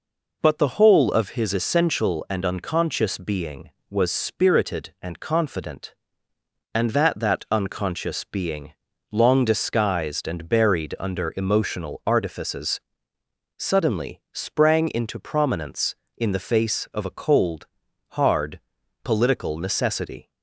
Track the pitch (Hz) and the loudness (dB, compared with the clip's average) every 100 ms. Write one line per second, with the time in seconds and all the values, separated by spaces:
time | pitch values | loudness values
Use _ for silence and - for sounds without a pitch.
0 | _ _ _ _ 160 - 139 - 220 185 | _ _ _ _ 0 2 0 6 6 8
1 | 117 107 107 - 107 95 - 170 170 - | 6 2 0 -2 -2 -2 0 2 2 0
2 | 107 80 - 95 90 92 - 160 165 - | 0 0 -4 -2 -2 -2 -2 -2 -2 0
3 | 107 - 95 98 80 71 80 _ _ 101 | -2 -2 -4 -2 -4 -8 -14 _ _ 0
4 | 90 - - _ 185 156 - 82 - _ | 0 -2 -8 _ 4 4 2 -6 -8 _
5 | 90 82 - 165 156 95 80 71 - _ | -10 -10 -2 -2 0 -4 -8 -12 -16 _
6 | _ _ _ _ _ _ _ 113 120 123 | _ _ _ _ _ _ _ -2 0 2
7 | 156 - 110 95 - 107 98 - 98 90 | 0 0 0 0 0 -2 -2 -2 -4 -2
8 | 87 - - 101 87 76 73 _ _ _ | -6 -8 -6 -4 -4 -6 -10 _ _ _
9 | _ 107 120 131 113 107 - 113 104 90 | _ 4 4 6 4 0 0 0 2 0
10 | 78 73 - 85 82 113 110 87 76 - | -2 -6 -6 -6 0 2 4 2 -2 -6
11 | 95 90 85 - 95 107 107 92 78 73 | -4 -2 -4 -2 2 2 2 -6 -8 -4
12 | - 117 92 - 80 71 73 - _ _ | 0 0 0 -8 -8 -6 -6 -8 _ _
13 | _ _ _ _ _ _ - 190 160 92 | _ _ _ _ _ _ -2 0 2 -2
14 | 71 - _ - - - 151 160 160 120 | -4 -10 _ -14 -6 2 4 4 2 -2
15 | 113 107 - 151 147 92 73 - - - | -4 -8 -4 0 0 0 -4 -6 -6 -6
16 | _ _ 110 95 - 113 113 - - 107 | _ _ -2 -2 0 0 0 -4 -6 -6
17 | 90 - - 143 90 80 - _ _ _ | -6 -6 2 4 2 -4 -12 _ _ _
18 | _ - 139 82 76 78 _ _ _ _ | _ 0 2 2 -2 -8 _ _ _ _
19 | - 107 123 131 85 78 92 - 117 - | -2 2 2 2 -2 -4 -4 -2 -2 -2
20 | 85 65 _ _ | -8 -10 _ _